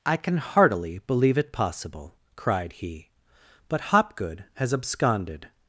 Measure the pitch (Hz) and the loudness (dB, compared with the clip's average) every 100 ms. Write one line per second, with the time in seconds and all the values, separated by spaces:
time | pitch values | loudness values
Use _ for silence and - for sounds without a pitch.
0 | - 160 - 175 - 202 180 92 85 90 | -2 -2 0 -2 2 6 6 4 -4 -10
1 | - 127 131 123 - - 98 - 85 78 | -2 2 4 2 -2 -2 -4 -4 -12 -14
2 | 71 _ _ - - 92 87 - 87 80 | -18 _ _ -6 -2 -2 -4 -10 -12 -12
3 | _ _ _ _ _ _ _ 156 - 202 | _ _ _ _ _ _ _ -6 4 4
4 | - - 90 80 - - 127 131 - - | 4 -6 -8 -8 -16 -4 -2 -2 -4 0
5 | 131 107 85 78 - _ | 2 2 -4 -10 -16 _